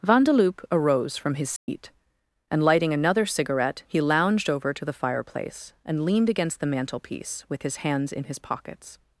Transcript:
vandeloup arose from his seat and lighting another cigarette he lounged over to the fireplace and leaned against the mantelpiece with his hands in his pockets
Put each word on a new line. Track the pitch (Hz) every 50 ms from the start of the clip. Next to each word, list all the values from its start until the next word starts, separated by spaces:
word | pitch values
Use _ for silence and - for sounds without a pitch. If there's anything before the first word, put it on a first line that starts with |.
| -
vandeloup | 185 226 254 269 311 294 254 196 185 185 - - _
arose | 180 165 147 147 139 127 120 139 -
from | - - 147 139
his | 143 147 -
seat | - - _ - - - - - _ _ _ _ _ _ _ _ _ _ _ _
and | - 156 151
lighting | 156 160 170 165 160
another | 151 147 147 170 190 220 214
cigarette | 202 - - 147 - 139 131 123 131 - - -
he | _ - 165
lounged | 147 147 156 156 175 196 214 208 - -
over | 147 139 - 139 143
to | - -
the | 147 143
fireplace | - - 127 127 123 123 - - - - - - - - - _ _ _
and | - 160 151 151
leaned | 170 202 220 226
against | 226 214 185 170 165 - _
the | 151
mantelpiece | 147 139 131 131 135 - 123 - - - - - - - - -
with | _ 143 135
his | - 143 -
hands | - - 151 143 139 139 139
in | - - 139
his | - 135 -
pockets | - - 110 - _ - - _ - - - _ _ _ _ _